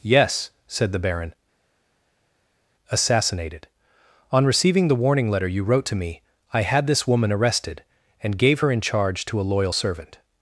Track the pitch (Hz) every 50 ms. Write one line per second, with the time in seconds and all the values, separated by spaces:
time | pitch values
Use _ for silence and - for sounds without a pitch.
0 | - 107 120 139 127 98 - - - - _ _ _ _ - - 120 98 95 92
1 | 87 92 87 85 85 82 - _ _ _ _ _ _ _ _ _ _ _ _ _
2 | _ _ _ _ _ _ _ _ _ _ _ _ _ _ _ _ _ _ - -
3 | - - 120 113 - - 104 87 82 80 76 - - _ _ _ _ _ _ _
4 | _ _ _ _ _ _ - 131 135 135 123 - - 185 175 190 185 160 139 120
5 | 120 135 143 135 120 107 104 95 92 90 92 98 98 101 123 135 131 - 113 98
6 | 87 85 82 - _ _ _ _ _ _ - 117 104 90 131 143 143 143 147 -
7 | - 127 123 120 113 104 104 101 117 120 - - - 82 76 - _ _ _ _
8 | _ _ _ _ - 107 101 95 123 131 151 143 151 143 123 113 - - - 107
9 | 101 95 92 - - - - 107 98 95 98 98 98 92 85 - - 101 87 80
10 | 80 _ - _ _ _ _ _